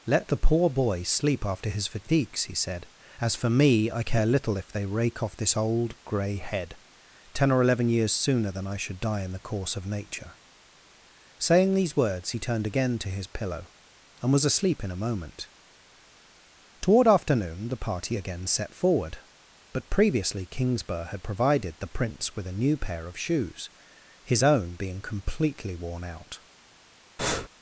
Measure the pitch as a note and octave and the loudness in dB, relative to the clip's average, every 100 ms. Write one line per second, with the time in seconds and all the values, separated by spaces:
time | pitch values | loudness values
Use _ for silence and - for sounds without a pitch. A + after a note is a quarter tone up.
0 | - D3+ - C#3 - D#3+ F3 C3+ B2 F2+ | 2 0 2 6 6 6 4 2 0 0
1 | F2+ - D3 C3+ G#2 F#2+ A2 G2 - G2+ | 2 2 2 0 -2 -4 -4 -4 -4 -6
2 | - D#3+ A#2 - - F2+ - F2 - - | 0 0 0 -4 -2 -2 -2 -4 -10 -20
3 | - - A#2 - A#2 A#2+ D3 A2+ A2 A#2 | -20 -4 0 2 2 4 6 4 2 -2
4 | A2+ A#2+ G#2+ C3+ - G2 - G#2+ G2+ G#2+ | 2 2 4 0 0 -4 -4 -6 -4 -2
5 | A#2 - A2 - G#2+ G#2+ A2 A#2 A#2 - | -2 -2 -8 -2 -2 0 0 0 -2 -6
6 | - G2+ G2 G2+ F2+ G2 E2+ - - - | -4 -2 -2 -4 -4 -6 -6 -14 -20 -20
7 | - - - - C#3 C3 B2 A#2+ A#2+ A#2 | -20 -20 -10 0 4 6 4 4 2 2
8 | A2 - - B2+ G#2 F#2 F#2+ G2+ - F#2+ | 4 4 4 2 0 -4 -6 -6 -8 -6
9 | A2+ G#2 F#2+ F#2+ - G#2 F#2 - F#2 G#2 | -4 -2 -4 -8 -6 -4 -2 -4 -4 -6
10 | G2 - - - - - - - - - | -6 -12 -14 -20 -20 -20 -20 -20 -20 -20
11 | - - - - - F3 F#3+ F#3+ F3+ - | -20 -20 -20 -2 4 6 6 2 2 2
12 | A2+ F#2 - A2+ - A2+ G#2+ C3 B2+ A#2 | 0 0 -4 -4 -2 -2 0 0 0 -2
13 | G2 G2 F#2 - G2+ D#2+ F#2+ - - - | -4 -6 -6 -6 -6 -6 -12 -20 -20 -20
14 | - - B2 C#3+ C#3+ - F#3+ D#3 G2 F#2 | -20 -4 2 4 4 2 2 -2 -4 -4
15 | A2+ A2 D#2 - - - - - - - | -4 -4 -8 -14 -18 -18 -20 -20 -20 -20
16 | - - - - - - - - - A3 | -20 -20 -20 -20 -20 -20 -20 -4 4 6
17 | A3+ G3 - C3 F2 E2+ A#2 A#2+ - F2+ | 8 4 4 0 0 -6 -6 -6 -4 -4
18 | - A2+ F#2 F2 F#2 - G#2+ - F#3 D3+ | -4 -6 -6 -6 -2 -2 -2 -2 0 0
19 | D#2+ - - - - - - B2+ - - | -2 -12 -16 -20 -20 -20 -10 -10 0 2
20 | G#3+ B2+ F2+ G2+ F#2 - B2+ A#2+ - F2 | 4 2 -2 -4 -8 -2 0 0 -2 -6
21 | E2+ G2+ - G2+ B2+ D3 F#2+ - E2+ - | -6 -8 -6 0 2 2 -2 -8 -8 -4
22 | A2+ D2 - - F#2 F#2+ C3 D3+ - E2+ | -4 -2 -4 -4 -8 -2 0 0 -2 -4
23 | E2 - - E3 F#2+ - - - - - | -8 -10 -2 -2 -2 -8 -14 -16 -20 -20
24 | - - - B2 C3+ C#3+ F2 F2 F#2+ F#2 | -20 -20 0 4 6 4 0 -6 -8 -6
25 | - G#2 - - D#3 - G2+ E2+ E2+ E2+ | -8 -4 -4 0 -2 -2 -10 -8 -8 -8
26 | F2 E2 - - - - - - - - | -10 -12 -14 -16 -18 -20 -20 -20 -20 -20
27 | - - - - - - | -20 -6 -4 -4 -8 -18